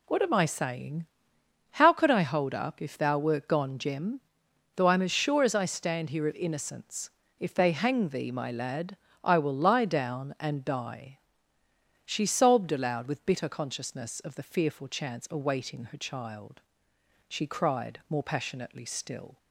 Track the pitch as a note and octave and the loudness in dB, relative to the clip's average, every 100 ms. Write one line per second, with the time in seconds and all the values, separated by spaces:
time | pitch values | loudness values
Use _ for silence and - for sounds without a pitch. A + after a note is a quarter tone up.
0 | _ F#4 F#4+ A3+ D#3+ - C3 B2+ B2+ D#3 | _ -2 2 4 2 0 -4 -4 -8 -8
1 | E3 _ _ _ _ _ _ - D#4 D#4+ | -10 _ _ _ _ _ _ 6 8 8
2 | D#4 A#3 D3 D3+ C3+ - C3 - D3+ - | 4 4 4 0 -2 -2 -6 -6 -12 0
3 | D3 D3 D3+ D3+ - D#3 C3+ C3 C#3+ C#3 | 2 2 2 0 2 0 0 -4 -4 -4
4 | F#3 C4 _ _ _ _ _ - F#3 F3+ | -6 -6 _ _ _ _ _ 4 4 6
5 | F#3 - - D4 B3+ G#3+ F3+ - F3 E3 | 2 0 2 4 4 2 -2 -2 -4 -2
6 | D#3 D#3 D3+ D3+ F3 D3+ - C#3 - - | -4 -2 -2 -2 -4 -4 -6 -12 -12 -12
7 | - _ _ _ F3+ - F3+ D3 A3+ C4 | -12 _ _ _ -4 2 2 4 0 2
8 | F3 C3+ B2 B2+ B2 A#2+ B2+ C#3+ F3+ F#3+ | 0 -2 -4 -4 -4 -4 -4 -6 -8 -12
9 | _ _ - E3+ C#3+ C3+ F3 B3 G#3+ D#3 | _ _ 4 4 4 4 4 4 2 0
10 | B2 B2+ C#3 - D3+ C#3+ C3 C3 A#2 A#2 | 0 -4 -8 -6 -4 -2 -2 -4 -6 -10
11 | C3+ C3+ _ _ _ _ _ _ _ _ | -14 -20 _ _ _ _ _ _ _ _
12 | - - G3+ - B3+ B3 F3 C#3+ B2+ A#2+ | -8 -2 0 6 8 6 4 -2 -2 -4
13 | B2 C#3+ - F#3 D#3 - C#3+ - B2+ C3+ | -6 -4 0 0 -2 -4 -6 -6 -10 -10
14 | A#2 - D#3+ C#3 - - D#3 - C3+ - | -10 -10 -10 -12 -4 0 0 -2 -10 -8
15 | C#3+ A#2+ - D#3+ C#3 C3+ - C3 B2 D3 | -6 -8 -8 -4 -2 -2 -6 -12 -14 -12
16 | - C3 A2+ G#2+ G#2 - _ _ _ _ | -10 -8 -8 -12 -16 -20 _ _ _ _
17 | _ _ _ - D3 - D#3+ B2+ A2+ - | _ _ _ -8 -6 0 0 0 -6 -14
18 | _ D3+ - C#3+ - C3 B2 B2+ A#2 - | _ -4 -2 -4 -4 -10 -12 -12 -10 -10
19 | - B2 F#2+ - _ | -8 -12 -12 -20 _